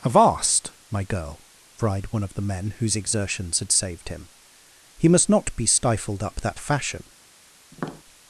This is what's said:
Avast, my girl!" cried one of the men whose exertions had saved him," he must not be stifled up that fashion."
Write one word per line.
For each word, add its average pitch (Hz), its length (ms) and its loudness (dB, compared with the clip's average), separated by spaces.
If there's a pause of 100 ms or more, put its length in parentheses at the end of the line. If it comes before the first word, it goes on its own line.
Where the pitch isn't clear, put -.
Avast, 135 680 4 (160)
my 101 140 -2
girl!" 80 460 -6 (280)
cried 98 340 -2
one 107 120 0
of 95 100 -8
the - 80 -4
men 98 380 -4
whose 107 160 0
exertions 98 640 -2
had 98 120 -4
saved 90 380 -2
him," 78 200 -12 (680)
he 165 100 4
must 175 220 6
not - 260 2
be 120 100 -4
stifled 107 580 0
up - 180 -8
that - 180 -4
fashion." - 460 -4 (1300)